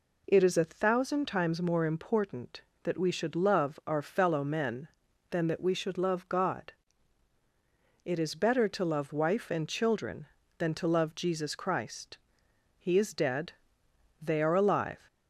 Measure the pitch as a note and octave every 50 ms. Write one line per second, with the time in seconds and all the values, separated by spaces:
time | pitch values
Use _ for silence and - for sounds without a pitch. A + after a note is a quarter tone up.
0 | _ _ _ _ _ - G3 G3 F3+ F3+ F3 E3+ D#3+ - - - - G#3+ A#3 B3
1 | C4+ - D4+ C#4+ D4 - - F#3+ F3 E3 E3 E3 F3+ E3+ E3+ E3+ D#3+ D#3 D#3+ D#3+
2 | - - A#3 G#3+ G3+ - - B2 A#2 - - - _ _ _ _ _ - - -
3 | B2+ A#2 A2+ - - D#3 - E3 F#3 G3+ G3+ E3+ D3 C#3 D3+ - _ - D#3 D3+
4 | C#3+ - - - F#3 F3 D#3+ C#3+ C#3+ C#3+ D3+ D#3+ C#3+ B2 A2+ B2+ E3 - _ _
5 | _ _ _ _ _ _ - F3 E3 E3 D#3+ - - F#3 F#3 - - G3+ F3+ F#3
6 | F3+ F#3+ F#3 F3+ - _ F3+ F3+ F#3+ E3+ C3+ B2+ - - - _ _ _ _ _
7 | _ _ _ _ _ _ _ _ _ _ _ _ _ _ _ _ _ _ _ _
8 | _ F3 F3+ E3 D#3+ D3+ - D#3 - A3 B3+ B3+ A3+ G3 - - F#3 E3 D#3 D3
9 | C#3+ - D3+ D3 D#3 D#3+ G3 A#3+ - - E3 E3 D#3 - - - A3+ A3+ A3 -
10 | - G#2+ E2 - D3+ _ _ _ _ _ _ _ E3+ E3 D#3 - - E3 E3 E3
11 | D#3+ D#3 - - - F3 E3 D#3 D#3 D3 - - - G3 F3 C3+ G#2+ - - -
12 | - _ - _ _ _ _ _ _ _ _ _ _ _ _ _ _ F#3 F3 F#3+
13 | G#3+ - - - D#3+ C3+ B2+ C#3 D#3+ - - _ _ _ _ _ _ _ _ _
14 | _ _ _ _ D#3 D3+ D#3+ D3+ D3+ D#3 E3+ F#3+ G#3 G3+ E3+ C#3 G2+ - - -
15 | - _ _ _ _